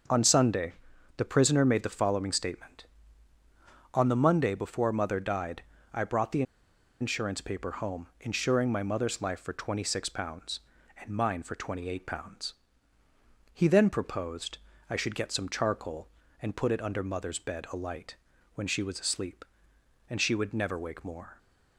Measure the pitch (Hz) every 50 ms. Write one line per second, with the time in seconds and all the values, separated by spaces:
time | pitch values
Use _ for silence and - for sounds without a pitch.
0 | _ - 131 120 113 - - 139 131 120 101 98 85 85 - - - - - -
1 | - - - - 113 - - 139 131 123 147 143 139 131 117 107 - 104 - -
2 | 110 101 101 98 95 98 - - - 90 87 - - - - - - - - -
3 | - - - - - _ - _ _ _ _ _ - - - - - _ - 131
4 | 127 123 123 123 135 160 175 170 139 104 98 95 104 - - - 120 113 110 107
5 | 104 95 101 95 95 107 101 95 90 85 85 - - - - - - _ - 117
6 | 107 - - 110 113 - - 147 107 - _ _ _ _ _ _ _ _ _ _
7 | 123 113 - - 113 101 95 - - - 101 90 - 90 - - 113 101 92 87
8 | 87 - _ _ - 117 104 - - 131 127 123 123 123 113 101 101 98 104 110
9 | 123 117 - - 104 95 90 - - - 90 - - - 104 104 98 - - 98
10 | - - - - 92 82 80 90 - - - - _ _ _ _ _ _ - -
11 | - 113 104 104 117 110 95 85 85 - 95 - - - 95 92 87 90 92 92
12 | - - - - - - - _ - - - _ _ _ _ _ _ _ _ _
13 | _ _ _ _ _ _ - _ _ - _ - 175 160 170 202 214 196 - -
14 | - - - 104 87 85 82 85 - - - - - - - - _ _ 113 110
15 | - 120 104 - 110 - - - 98 92 - - 117 110 104 - - 90 80 78
16 | 90 - _ _ _ _ _ _ - 110 98 - - 120 113 110 110 107 98 104
17 | 95 95 98 90 - 87 82 - _ - 87 82 76 - - 90 90 87 87 80
18 | - - - _ _ _ _ _ _ _ _ - 104 95 - - 101 95 92 -
19 | - - - - 98 87 - _ - _ _ _ _ _ _ _ _ _ _ _
20 | _ _ 120 107 - - 120 104 107 101 113 110 101 92 92 82 87 82 80 -
21 | - 95 82 85 92 - - _ _ _ _ _ _ _ _